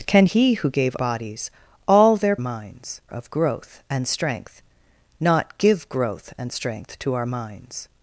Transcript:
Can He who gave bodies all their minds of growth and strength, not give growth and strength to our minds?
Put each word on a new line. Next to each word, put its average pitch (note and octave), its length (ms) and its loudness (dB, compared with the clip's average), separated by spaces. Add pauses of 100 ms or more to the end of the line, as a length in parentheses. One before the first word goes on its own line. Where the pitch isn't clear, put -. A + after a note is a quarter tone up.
Can G3 180 8
He A#3+ 300 4
who D#3 160 -2
gave C3 260 0
bodies A#2 560 -6 (360)
all G#3+ 300 6
their G3+ 220 0
minds A#2 680 -10
of - 240 -12
growth - 520 -4 (100)
and B2+ 160 -2
strength, - 560 -6 (560)
not E3 380 0
give G3+ 320 2
growth A2+ 480 -4
and B2 160 -8
strength - 460 -8
to C3+ 140 -4
our B2 120 -2
minds? B2 640 -10 (140)